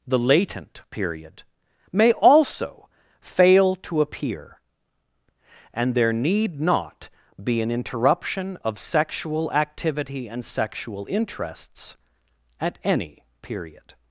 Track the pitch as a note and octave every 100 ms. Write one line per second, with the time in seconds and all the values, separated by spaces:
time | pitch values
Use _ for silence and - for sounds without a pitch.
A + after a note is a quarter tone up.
0 | - B2+ A#2+ D#3 F3+ - - - _ -
1 | F#2 D#2+ D#2+ - - _ _ _ _ F#3
2 | A3+ A3+ A3+ D4+ D4+ - D2+ - - _
3 | _ _ - - F3+ F#3+ F#3+ F#3+ - D#3+
4 | D3 - C3 E2 D2 - _ _ _ _
5 | _ _ _ _ _ - - - B2+ B2
6 | A2+ A2+ C#3 G#3 G#3+ D3 D#3+ C3+ D#2 _
7 | - _ _ - G#2+ A#2 A2+ A#2+ B2 A#2+
8 | B2+ E3 - - F#3+ F#3 A2+ G#2+ - D#3
9 | D#3 - D#3+ D#3 E3 C#3+ D3+ - E3 C#3+
10 | C3+ C3+ A#2 A#2+ A#2 - A2 - - G2+
11 | G2+ G3 A3 - E2 - - - - -
12 | _ _ _ _ _ _ E3+ - G3+ D3+
13 | D#2+ - _ _ - G#2 E2 D#2 _ -
14 | _